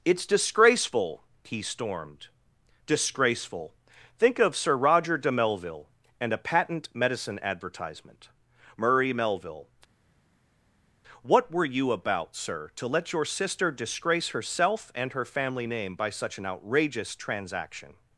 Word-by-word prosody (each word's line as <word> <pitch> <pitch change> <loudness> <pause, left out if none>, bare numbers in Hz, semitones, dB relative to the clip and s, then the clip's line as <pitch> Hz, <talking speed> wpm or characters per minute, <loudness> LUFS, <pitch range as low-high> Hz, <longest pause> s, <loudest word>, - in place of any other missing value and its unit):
"It's 180 0 +2
disgraceful!" 225 +4 +5 0.2
he 115 -3 -7
stormed. 75 -6 -7 0.6
"Disgraceful! - - 0 0.4
Think 235 +3 +4
of - - +5
Sir - - +2
Roger 170 +5 +5
de 135 - 0
Melville 100 - -2 0.3
and 120 -2 -2
a 110 - -1
patent 170 -2 0
medicine 120 -4 -2
advertisement! 95 -3 -8 0.5
Murray 130 +4 +3
Melville, 110 -7 -4 1.5
what - - +4
were 175 -1 +1
you 130 -1 -1
about, - - -2
sir, 75 - -7
to 125 - -5
let 165 +7 -1
your 155 -3 0
sister 190 -2 -1
disgrace 165 +7 -1
herself 205 +6 -1
and 125 +1 -4
her 120 - -3
family 130 -2 -3
name 110 -6 -5
by - - -1
such - - -7
an 100 - -9
outrageous 115 +9 -1
transaction?" 95 -2 -7
130 Hz, 125 wpm, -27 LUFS, 110-170 Hz, 1.5 s, disgraceful